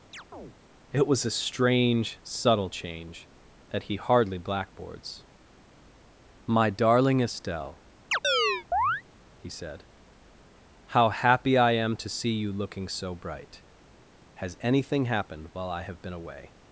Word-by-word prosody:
It - - +3
was - - +2
a - - -2
strange, 125 -2 +2
subtle 110 -6 +1
change, 85 -2 -11 0.4
that - - -5
he 105 - -5
hardly 115 -3 +2
blackboards. 95 +1 -8 1.2
"My 115 -1 +3
darling 120 +5 +4
Estelle," 120 - -6 1.6
he - - -16
said, - - -12 1.1
"how 115 -2 +7
happy 125 +4 +4
I 120 -1 +6
am 115 -1 0
to 110 - -8
see 115 +3 -2
you 105 -2 -3
looking 100 -1 -7
so 95 -2 -6
bright! 85 - -13 0.7
Has 90 -2 -9
anything 135 +3 +1
happened 100 -9 -4
while 95 0 -8
I 85 0 -6
have 95 -2 -13
been 90 -2 -10
away?" 85 -1 -14
110 Hz, 120 wpm, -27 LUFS, 95-120 Hz, 1.6 s, how